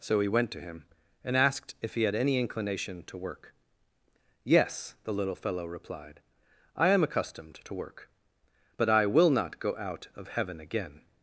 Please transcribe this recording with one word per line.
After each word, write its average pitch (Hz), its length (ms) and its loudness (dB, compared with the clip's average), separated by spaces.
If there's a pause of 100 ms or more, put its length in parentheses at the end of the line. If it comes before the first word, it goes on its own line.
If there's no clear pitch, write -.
So 107 180 2
he 101 80 2
went 113 240 0
to - 80 -10
him, 82 260 -12 (380)
and 127 140 0
asked 135 440 0
if 113 120 -6
he 117 80 0
had 104 140 2
any 131 240 2
inclination 101 640 -4
to - 120 -14
work. 90 380 -10 (880)
"Yes," - 600 2
the 110 100 -4
little 98 220 0
fellow 90 300 -4
replied, 80 540 -10 (560)
"I 165 140 4
am 190 140 6
accustomed 82 600 -4
to - 100 -10
work, - 360 -8 (680)
but 110 120 2
I 110 160 6
will 143 240 6
not 107 300 2
go 104 180 -2
out 95 380 -8
of 95 140 -12
heaven 90 320 -4
again." 80 420 -6 (200)